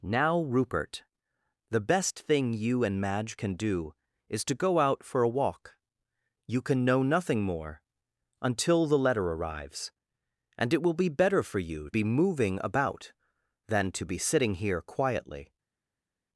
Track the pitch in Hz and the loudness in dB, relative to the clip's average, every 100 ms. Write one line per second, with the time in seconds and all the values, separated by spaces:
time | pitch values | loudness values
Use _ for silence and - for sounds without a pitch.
0 | 95 117 151 170 151 123 127 82 73 - | -2 0 2 0 0 0 0 -2 -4 -12
1 | _ _ _ _ _ _ _ 110 104 180 | _ _ _ _ _ _ _ -4 0 0
2 | 180 - - 147 123 113 113 123 113 98 | 0 -6 0 2 2 -2 0 0 0 0
3 | 98 101 110 - 104 90 110 90 78 _ | -2 -2 -6 -6 -6 -2 -2 -2 -4 _
4 | _ _ _ 107 - 135 185 170 139 131 | _ _ _ -6 -4 -2 2 4 2 0
5 | - 131 120 123 120 - - _ _ _ | -2 2 2 2 -2 -4 -20 _ _ _
6 | _ _ _ _ - 123 - 131 123 131 | _ _ _ _ -4 -4 0 2 4 4
7 | 135 165 175 117 98 85 78 76 _ _ | 4 0 0 -2 0 -4 -8 -14 _ _
8 | _ _ _ _ 127 120 - 170 156 143 | _ _ _ _ -4 -2 2 4 4 4
9 | 131 113 90 80 82 76 71 - - _ | 4 2 0 -2 -4 -6 -10 -12 -14 _
10 | _ _ _ _ _ - 120 160 175 165 | _ _ _ _ _ -4 0 2 2 0
11 | 185 139 190 190 113 104 82 78 76 113 | -2 2 2 2 0 -4 -4 -8 -4 -2
12 | 107 123 196 156 104 95 107 131 127 - | 0 2 2 2 0 0 -2 -2 -2 -4
13 | - _ _ _ _ _ - 107 95 - | -16 _ _ _ _ _ -2 0 0 -4
14 | 87 87 - 156 117 90 104 85 - - | -6 -4 0 2 2 0 -2 -2 -4 -2
15 | 135 107 - 71 - _ _ _ _ _ | 0 -2 -6 -14 -14 _ _ _ _ _
16 | _ _ _ | _ _ _